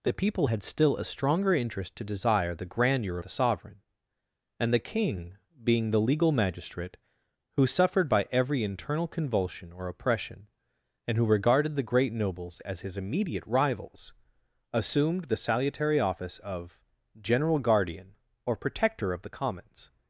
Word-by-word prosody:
The - - +1
people 190 -6 +1
had 115 -6 -1
still 155 -2 +3
a - - -4
stronger 175 +8 +1
interest 110 - -2
to - - -7
desire 100 -3 +1
the 85 - -8
grandeur 115 -2 +1
the 90 - -12
sovereign; 105 -3 -1 0.8
and 115 +1 +1
the 120 -2 +2
king, 95 - -2 0.3
being 115 -1 +3
the 110 0 +4
legal 150 +9 +3
magistrate, 95 - -2 0.6
who 135 - +6
suffered 180 +4 +3
by - - +3
every 130 +1 +2
internal 110 - -3
convulsion 100 - -3
or 90 +1 -7
oppression, 100 +2 -3 0.6
and 115 -1 +1
who 115 - +4
regarded 120 +8 +4
the 140 - 0
great 125 +1 +2
nobles 90 -6 -4
as 95 -3 -7
his 95 -1 -7
immediate 150 - -3
rivals, 130 +2 -1 0.6
assumed 165 +5 +1
the - - 0
salutary 140 +6 +1
office 90 - -2
of 90 -8 -10 0.4
general 140 +9 +2
guardian 95 - +1 0.3
or 120 - +1
protector 215 - -1
of 90 - -7
the - - -11
commons. - - -7
115 Hz, 150 wpm, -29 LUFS, 95-145 Hz, 0.8 s, who